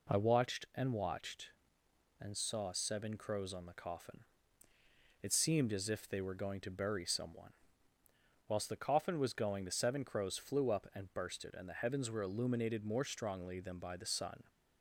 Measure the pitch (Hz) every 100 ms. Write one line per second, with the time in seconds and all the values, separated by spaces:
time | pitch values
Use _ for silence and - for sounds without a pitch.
0 | - 101 110 120 127 - - - 131 113
1 | 90 - - - - - _ _ _ _
2 | _ _ 107 101 - 110 98 - - 107
3 | 110 107 - 104 95 92 87 - 87 85
4 | - - - _ _ _ - _ - -
5 | - _ 101 - - 160 120 101 101 110
6 | - 98 95 95 101 98 101 92 98 101
7 | 85 - 85 82 - - - _ _ _
8 | - _ _ _ - 107 - 107 - 151
9 | - 170 131 - 107 98 92 - 123 139
10 | 127 110 95 - - 139 131 101 - 98
11 | 95 - 90 - - 90 92 - 120 139
12 | 120 113 95 104 123 120 113 110 107 113
13 | 139 - 107 95 90 92 90 90 90 90
14 | - - 95 - - _ _ _